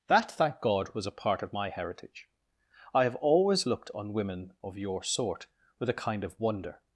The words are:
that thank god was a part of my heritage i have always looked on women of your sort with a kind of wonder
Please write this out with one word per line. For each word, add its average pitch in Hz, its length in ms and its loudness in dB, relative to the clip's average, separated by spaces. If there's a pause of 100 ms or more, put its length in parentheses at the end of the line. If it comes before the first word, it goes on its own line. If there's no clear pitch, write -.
that 127 240 6
thank - 300 0
god 98 320 2
was 104 140 -4
a 101 40 -4
part 101 300 0
of 95 120 -8
my 101 160 -4
heritage - 580 -10 (680)
i 131 120 4
have 123 100 0
always 185 500 4
looked 117 300 0
on 104 180 -8
women 95 400 -4 (100)
of 98 140 -10
your 98 260 -4
sort - 440 -2 (320)
with 117 100 0
a 120 40 0
kind 107 300 -2
of 90 160 -8
wonder 104 420 -2 (140)